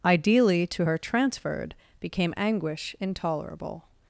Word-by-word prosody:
Ideally 180 Hz, +1 st, +5 dB
to 175 Hz, 0 st, -1 dB
her 160 Hz, 0 st, +1 dB
transferred, 245 Hz, +9 st, -2 dB, 0.2 s
became 175 Hz, -3 st, -2 dB
Anguish 185 Hz, -7 st, -2 dB
intolerable. 175 Hz, -5 st, -6 dB
180 Hz, 105 wpm, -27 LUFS, 160-210 Hz, 0.2 s, Ideally